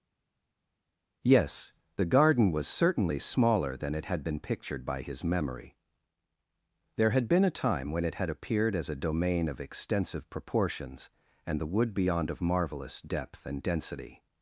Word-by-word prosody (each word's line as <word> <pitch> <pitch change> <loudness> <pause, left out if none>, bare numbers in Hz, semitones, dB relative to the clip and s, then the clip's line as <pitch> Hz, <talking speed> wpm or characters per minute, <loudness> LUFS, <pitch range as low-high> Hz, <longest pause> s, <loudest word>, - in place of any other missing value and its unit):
Yes, - - +4 0.2
the 100 - +1
garden 130 - +6
was 75 -2 -1
certainly - - +2
smaller 105 - +2
than 70 +3 -4
it 80 +1 -5
had 85 -6 -3
been 75 -2 -3
pictured 65 -2 -5
by - - -4
his - - -8
memory. 75 -7 -3 1.2
There 110 0 +4
had 130 -3 +2
been 185 +3 +6
a 190 - +4
time 80 - -1
when 85 +1 -1
it 80 - -2
had - - -3
appeared 110 -1 0
as 80 -4 -2
a 75 - -4
domain 85 +3 0
of 70 -5 -6
extensive - - -3
proportions, 65 -1 -3 0.4
and 75 - -2
the 80 - -3
wood 110 +5 0
beyond 85 -4 +1
of - - -6
marvelous 85 -6 -2
depth - - -7
and 70 +1 -6
density. 85 -3 -4
85 Hz, 160 wpm, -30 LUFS, 75-105 Hz, 1.2 s, garden